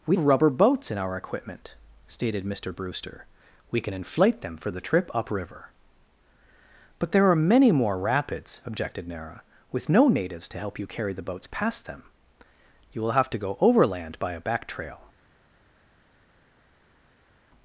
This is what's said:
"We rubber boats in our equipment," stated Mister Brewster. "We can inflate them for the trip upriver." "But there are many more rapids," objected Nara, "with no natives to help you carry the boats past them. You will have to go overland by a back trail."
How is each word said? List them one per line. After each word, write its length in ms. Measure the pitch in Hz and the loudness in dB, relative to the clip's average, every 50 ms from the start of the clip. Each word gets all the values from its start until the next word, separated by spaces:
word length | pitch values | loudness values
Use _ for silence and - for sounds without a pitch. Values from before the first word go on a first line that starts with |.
| _ | _
"We 100 | - 180 | 2 0
rubber 320 | 196 151 143 139 123 156 151 | 2 4 4 4 6 4 2
boats 420 | 131 131 190 247 285 262 - - | 6 6 4 4 4 2 -2 -6
in 60 | 110 | -4
our 180 | 101 95 95 92 | -4 -4 -4 -4
equipment," 600 | 92 - - - - - 104 90 - _ - - - - - - - - - | -8 -8 -8 -10 -10 -8 -12 -14 -14 _ -20 -20 -20 -20 -20 -20 -20 -16 -16
stated 340 | - - 127 113 104 101 92 | -6 -4 -2 -2 -2 -2 -4
Mister 300 | 101 101 - - 95 87 | -4 -6 -4 -6 -6 -6
Brewster. 520 | - 95 92 87 - - - - - - _ _ _ _ _ _ _ _ _ | -6 -8 -6 -6 -8 -10 -12 -14 -16 -20 _ _ _ _ _ _ _ _ _
"We 80 | - 120 | -2 -2
can 140 | - 107 95 | -2 -2 -6
inflate 480 | 95 101 - - 160 180 220 233 - | -6 -8 -6 2 4 4 4 4 0
them 160 | - 87 82 | -8 -10 -10
for 120 | 80 - 107 | -6 -6 -6
the 120 | 90 90 | -6 -6
trip 280 | - - - 170 185 - - | -4 2 2 2 2 2 -4
upriver." 580 | 120 107 - 107 98 90 - - - - - _ _ _ _ _ _ _ _ _ _ _ _ _ _ _ _ _ _ _ _ _ - - _ _ _ | -4 -4 -2 -4 -6 -6 -8 -12 -20 -20 -20 _ _ _ _ _ _ _ _ _ _ _ _ _ _ _ _ _ _ _ _ _ -20 -20 _ _ _
"But 140 | 175 160 - | -4 2 2
there 160 | 196 202 190 | 4 6 6
are 40 | 175 | 6
many 360 | 160 156 170 226 262 277 240 | 4 4 6 6 6 8 6
more 260 | 175 139 120 104 95 | 6 4 4 2 0
rapids," 600 | 92 92 107 123 143 143 - 92 78 - - - - _ | 0 0 0 0 0 0 -2 -8 -10 -8 -14 -16 -12 _
objected 420 | 113 110 - 98 - _ 101 87 | -10 -6 -6 -6 -6 _ -8 -8
Nara, 360 | 87 85 80 80 82 85 - _ _ _ _ _ _ | -8 -10 -10 -10 -14 -16 -18 _ _ _ _ _ _
"with 200 | - 123 - - | -6 -6 0 4
no 180 | 151 214 285 277 | 4 6 6 6
natives 400 | 170 113 92 87 85 85 - - | 4 2 -2 -4 -8 -10 -12 -10
to 100 | - 90 | -8 -8
help 200 | 101 104 - - | -8 -8 -6 -8
you 80 | 101 | -10
carry 260 | - - - 110 101 95 | -8 -6 -6 -4 -4 -4
the 160 | 92 87 95 | -6 -6 -8
boats 180 | 90 - - - | -8 -8 -10 -12
past 340 | - - 208 226 220 - - | -8 -4 -4 -4 -4 -6 -10
them. 200 | - 143 139 - - _ _ _ _ _ _ - _ _ _ _ _ _ _ _ _ - | -12 -16 -16 -18 -20 _ _ _ _ _ _ -20 _ _ _ _ _ _ _ _ _ -8
You 100 | 113 110 | -4 -4
will 80 | 113 | 0
have 180 | 117 135 127 - | 2 2 2 0
to 100 | - 104 | -2 -4
go 180 | 104 95 98 - | -4 -6 0 4
overland 580 | 175 226 247 233 156 107 92 90 82 80 80 - | 4 6 6 6 4 4 2 -6 -8 -12 -8 -6
by 140 | - 90 87 | -6 -6 -6
a 80 | 85 | -6
back 260 | - 113 117 120 - | -4 -4 -4 -4 -4
trail." 360 | - - - 85 73 - - - - _ _ _ _ _ _ _ _ _ _ _ _ _ _ _ _ _ _ _ _ _ _ _ _ _ _ _ _ _ _ _ _ _ _ _ _ _ _ _ _ _ _ _ _ _ _ _ _ _ _ | -8 -10 -10 -10 -12 -14 -18 -20 -20 _ _ _ _ _ _ _ _ _ _ _ _ _ _ _ _ _ _ _ _ _ _ _ _ _ _ _ _ _ _ _ _ _ _ _ _ _ _ _ _ _ _ _ _ _ _ _ _ _ _